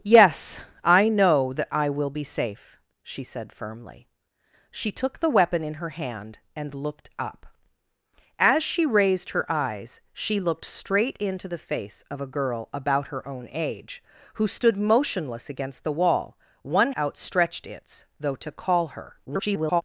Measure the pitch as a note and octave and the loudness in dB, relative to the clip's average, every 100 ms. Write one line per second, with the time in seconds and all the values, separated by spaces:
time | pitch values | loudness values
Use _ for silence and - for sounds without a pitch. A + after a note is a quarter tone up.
0 | G3+ A3+ G3 - - - - - - F3+ | 10 10 10 6 -2 -2 -8 -4 4 6
1 | G#3+ G#3 F#3+ D3 C3 C3 - D3+ D3 C#3+ | 6 6 6 6 2 -4 -2 0 0 0
2 | C#3+ D3 D3 - A#2+ G2+ - _ _ _ | -2 -4 -6 -4 -4 -6 -20 _ _ _
3 | - - B2+ B2 A2 - G#2+ A2+ A#2 - | -14 -10 -8 -8 -10 -10 -12 -10 -16 -20
4 | _ _ _ _ _ _ _ - A3 - | _ _ _ _ _ _ _ -6 -6 -2
5 | C4 - D#4+ A3+ F3 E3+ D#3 D3+ E3 D3 | -4 -2 2 4 2 0 -4 -8 -10 -8
6 | C#3 A2 G#2+ G#2+ _ - D3+ C#3 D3 - | -8 -8 -12 -16 _ -10 -8 -6 -8 -8
7 | - - A#2+ - - _ _ _ _ _ | -16 -8 -8 -10 -20 _ _ _ _ _
8 | _ _ _ - G3 D4 - - D#4 G#3+ | _ _ _ 2 4 4 0 0 2 4
9 | G3 F#3 - F3+ - D#3 C3 G#2+ A#2 - | 4 2 0 -4 -2 -2 -2 -4 -10 -14
10 | _ - - G#3 F3 D#3+ - - - G3 | _ -8 -2 0 0 -2 -4 -4 0 0
11 | B3 - G3+ F#3 F3+ E3+ - C#3+ G2+ - | 0 -2 -4 -4 -6 -10 -6 -6 -6 -12
12 | - C#3 C3+ C#3+ C3+ A#2 A2 C#3+ C3+ C#3 | -10 -8 -6 -2 -2 -4 -6 -6 0 0
13 | C#3+ C3+ C#3 C3 B2 - D3+ G#2 - - | -2 -10 -8 -12 -8 -4 -4 -6 -10 -12
14 | _ - - - G#3+ - A#3 G3 G#3 A3+ | _ -20 -20 -4 -2 2 2 2 2 2
15 | D4 F#3+ C#3+ A#2 - C3+ C3+ - D#3+ D3 | 2 -4 -6 -8 -10 -8 -8 -6 -4 0
16 | F3+ B2 C2 _ _ _ C3+ E3+ C4 B3+ | 2 2 -2 _ _ _ -2 2 2 0
17 | D3 - - F#3 E3+ - - G2+ - - | -4 -4 -4 0 0 -2 -8 -14 -12 -12
18 | - _ D3 C3+ - - - F3 D#3+ - | -12 _ -6 -4 -10 -6 0 0 0 -8
19 | D2 - - D#3+ G#3+ F#3+ D#3 E3+ | -16 -18 -8 -4 -2 -2 0 0